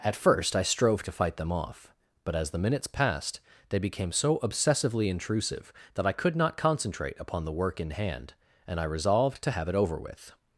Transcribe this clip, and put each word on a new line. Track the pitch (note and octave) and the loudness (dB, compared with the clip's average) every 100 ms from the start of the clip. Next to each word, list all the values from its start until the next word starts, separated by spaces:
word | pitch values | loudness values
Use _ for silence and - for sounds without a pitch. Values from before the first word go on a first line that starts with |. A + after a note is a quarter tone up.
At | G#2+ | 0
first | - F#3 E2+ - | 4 4 4 2
I | F#2+ | 0
strove | F#2 - A#2 G#2 | 0 4 4 4
to | - | -2
fight | - F2 - | 0 0 0
them | E2 | -2
off, | F2 D2+ - - _ _ _ | -2 -4 -12 -20 _ _ _
but | - | -4
as | D#2+ D#2 | -2 -2
the | E2+ | 0
minutes | G2+ C#3 - | 0 0 -2
passed | - C3+ D2 - - _ - _ | 0 0 0 -6 -10 _ -20 _
they | G2+ | -2
became | G2 - F2+ | -2 -2 -2
so | - C#3+ D#3 | 0 0 0
obsessively | A2+ - - C#3+ C3 A2+ G#2 | 0 0 2 2 0 0 0
intrusive | F2+ - A2 - - - - - | 0 0 -2 -2 -8 -12 -20 -10
that | - F#2+ | 0 0
I | |
could | - F3+ E3 | 2 0 2
not | D#3+ - | 0 2
concentrate | D#3+ D#3 G#2+ - C#2 - | 2 2 -2 -4 -8 -8
upon | - F2 | -6 -4
the | D#2+ | -4
work | E2 F#2 - | -2 -2 -2
in | D#2+ | -6
hand, | D#2+ G#2 B1 C2+ - _ _ - | -4 -4 -4 -10 -20 _ _ -6
and | E2+ | -2
I | |
resolved | D#2+ D#2+ G2 G#2+ C3+ - | -2 0 4 4 4 0
to | - | -4
have | G#2 D#2+ | -2 0
it | |
over | F#2+ F#2+ D#2 | 2 2 0
with. | - - - - _ | -8 -14 -18 -20 _